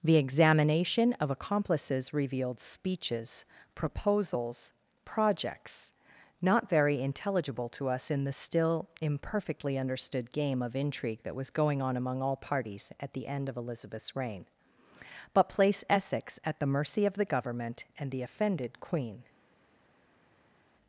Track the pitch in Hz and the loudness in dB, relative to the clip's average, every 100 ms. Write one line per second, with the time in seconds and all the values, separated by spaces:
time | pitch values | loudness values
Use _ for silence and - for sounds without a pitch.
0 | 160 160 135 139 156 156 151 156 180 - | 8 6 6 6 8 8 6 4 2 4
1 | 233 - 139 135 - 208 202 156 - 131 | 4 2 -2 -2 -2 -2 0 -2 0 -2
2 | 131 151 135 131 127 120 - - 185 185 | 0 -2 0 -2 -2 -4 -12 -6 -4 -4
3 | - 117 113 - - - - - 151 - | -2 -4 -4 -10 -12 -20 -20 -6 -6 -2
4 | 208 208 190 123 117 120 - _ _ _ | 0 2 0 -2 -4 -8 -16 _ _ _
5 | - - 214 196 104 - - - - _ | -8 0 2 2 -4 -6 -16 -18 -20 _
6 | _ - - _ 180 202 - 156 147 143 | _ -20 -20 _ 2 2 4 4 4 2
7 | 135 - 202 190 151 120 120 - 135 127 | -2 -2 0 0 0 -4 -6 -4 -2 -2
8 | - 139 139 - - 165 165 165 - - | -2 -2 -2 -4 -2 2 2 0 -4 -4
9 | 156 143 - 214 - - 139 135 131 127 | -2 -2 -2 -4 -4 -4 -2 0 0 -4
10 | - 131 120 147 147 127 120 131 143 - | -2 -4 -2 -2 0 0 -2 0 -2 -2
11 | 127 110 - 82 135 - 151 139 131 127 | -4 -4 -6 -6 -4 0 2 2 0 -2
12 | 127 131 135 135 - 143 113 101 - - | -2 -2 -2 -2 -2 -4 -4 -10 -12 -12
13 | 139 135 - 139 135 123 120 117 107 110 | -10 -8 -6 -6 -4 -6 -6 -8 -8 -10
14 | - 135 123 98 - _ _ _ _ - | -8 -6 -6 -6 -14 _ _ _ _ -20
15 | - - - 196 - - 196 202 - 196 | -20 -18 2 4 4 6 4 4 2 2
16 | - 117 - - 160 - 139 139 147 - | 2 -4 -4 -6 -6 0 2 2 0 0
17 | 202 196 202 135 123 120 117 117 - - | 0 0 0 0 -2 -4 -6 -8 -14 -8
18 | 139 131 123 - 208 170 123 - - 165 | -6 -4 -8 -2 0 0 -4 -8 -4 -2
19 | 120 107 - _ _ _ _ _ _ _ | -2 -10 -18 _ _ _ _ _ _ _
20 | _ _ _ _ _ _ _ _ | _ _ _ _ _ _ _ _